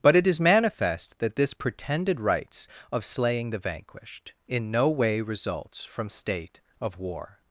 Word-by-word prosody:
But 145 - +9
it 180 +1 +7
is 180 -3 +5
manifest 205 +6 +4
that 115 -2 -2
this 140 -1 +2
pretended 155 - -2
rights 105 - -1 0.2
of - - -2
slaying 120 -1 0
the 110 - -3
vanquished 90 -4 -10
in 115 -3 -3
no 120 +6 +4
way 115 -7 +2
results 110 -2 -3
from 110 -2 -7
state 95 -5 -4 0.2
of 95 -6 -5
war. 90 -3 -9
115 Hz, 160 wpm, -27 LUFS, 105-150 Hz, 0.2 s, But